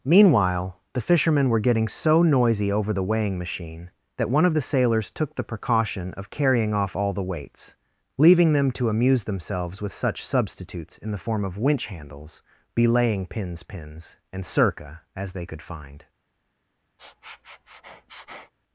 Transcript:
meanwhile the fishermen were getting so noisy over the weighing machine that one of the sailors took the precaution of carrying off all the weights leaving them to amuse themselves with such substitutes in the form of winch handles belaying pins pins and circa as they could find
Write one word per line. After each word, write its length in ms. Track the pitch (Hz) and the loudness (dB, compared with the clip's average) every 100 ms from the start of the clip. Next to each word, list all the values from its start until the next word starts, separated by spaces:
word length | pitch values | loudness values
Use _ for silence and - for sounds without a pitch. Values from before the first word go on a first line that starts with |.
meanwhile 720 | 127 180 202 117 92 90 92 - _ | 6 8 8 6 4 0 -4 -8 _
the 140 | 127 - | -6 0
fishermen 420 | 175 165 151 135 | 2 4 2 2
were 100 | 113 | 2
getting 280 | 113 113 110 | 2 2 0
so 340 | - 156 160 | 0 2 4
noisy 480 | 170 135 120 104 101 | 6 4 4 2 2
over 200 | 101 104 | 0 0
the 120 | 95 | -2
weighing 340 | 92 110 104 92 | 0 0 0 -2
machine 540 | 85 - 82 82 87 _ _ - | -4 -8 -10 -10 -14 _ _ -4
that 140 | 104 | 0
one 140 | 139 | 2
of 100 | 175 | 2
the 80 | 156 | 2
sailors 480 | - 139 123 113 107 | 0 2 2 2 -2
took 260 | - 151 - | -6 -4 -4
the 80 | |
precaution 680 | - 110 - 113 110 98 90 | -8 -8 0 0 0 -4 -6
of 180 | - 92 | -8 -12
carrying 420 | - 139 123 107 | -2 2 2 2
off 220 | 104 98 90 | 0 -2 -2
all 180 | 101 | -2
the 80 | 98 | -2
weights 540 | 92 82 71 - - _ _ _ _ - | -4 -6 -8 -14 -16 _ _ _ _ 4
leaving 360 | 160 175 170 | 6 6 4
them 180 | 147 139 | 4 2
to 160 | - 120 | 0 0
amuse 360 | 107 123 131 | 2 2 2
themselves 560 | - 95 - 95 90 92 | 0 -6 -4 -4 -4 -6
with 120 | 104 | -6
such 320 | - 120 - | -2 -4 -4
substitutes 760 | - 131 107 - 87 90 80 - | -2 0 -2 -6 -8 -8 -10 -10
in 140 | 107 | -6
the 120 | 104 | -4
form 200 | - 107 | -2 -2
of 140 | 98 92 | -2 -2
winch 300 | 131 147 - | 0 0 -4
handles 540 | 87 71 71 78 - _ _ _ | -10 -12 -12 -14 -16 _ _ _
belaying 520 | - 117 120 120 101 92 | 2 4 4 2 0 -4
pins 360 | 113 92 85 | -6 -6 -8
pins 540 | - 90 76 78 - - _ | -10 -12 -10 -12 -16 -20 _
and 120 | 95 | -8
circa 580 | 92 - 113 - 73 76 _ | -2 2 2 0 -14 -16 _
as 200 | 95 95 | -10 -8
they 120 | 90 85 | -6 -8
could 160 | 80 | -10
find 440 | - 80 69 73 - _ _ _ _ _ _ _ _ _ - _ - - - - _ - - - _ - - - - _ _ | -10 -12 -12 -18 -20 _ _ _ _ _ _ _ _ _ -20 _ -20 -20 -20 -20 _ -20 -20 -20 _ -20 -16 -18 -20 _ _